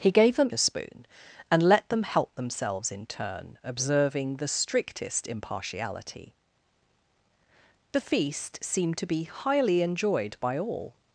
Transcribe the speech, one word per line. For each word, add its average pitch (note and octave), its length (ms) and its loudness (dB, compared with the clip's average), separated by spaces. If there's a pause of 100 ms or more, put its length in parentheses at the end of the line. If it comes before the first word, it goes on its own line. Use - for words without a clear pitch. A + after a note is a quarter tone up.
He G3 80 6
gave A3 260 6
them C#4 180 4
a - 40 -4
spoon, - 480 -4 (460)
and E3 100 6
let F#3+ 280 6
them A3+ 140 0
help - 320 0
themselves A2+ 540 -4
in G2+ 160 -8
turn, F#2 560 -10
observing C3+ 760 0
the C#3+ 100 -4
strictest - 800 -4
impartiality. G2 1040 -8 (1600)
The C#4 80 0
feast - 640 -2
seemed E3 320 -2
to F3+ 100 -4
be E3 180 -2
highly A#3 580 2
enjoyed E3+ 580 0
by B2+ 180 -2
all. F#3 380 -6 (200)